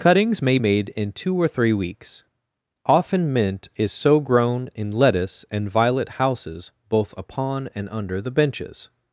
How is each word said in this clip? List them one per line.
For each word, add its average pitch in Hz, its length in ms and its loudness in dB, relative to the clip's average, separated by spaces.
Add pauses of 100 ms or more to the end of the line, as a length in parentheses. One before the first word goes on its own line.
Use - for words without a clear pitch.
Cuttings 190 400 4
may 131 160 2
made 104 400 2
in 104 160 -4
two 185 240 -4
or 175 100 2
three 117 280 2
weeks. - 500 -6 (600)
Often 170 480 2
mint 98 420 0
is 107 160 -2
so 147 260 2
grown 123 560 0
in 107 180 -6
lettuce 104 600 0
and 104 160 -4
violet 117 480 0
houses 107 560 -4 (160)
both 110 300 0
upon 135 560 -6
and 101 160 -8
under 98 320 -6
the 123 100 -8
benches. - 560 -2 (240)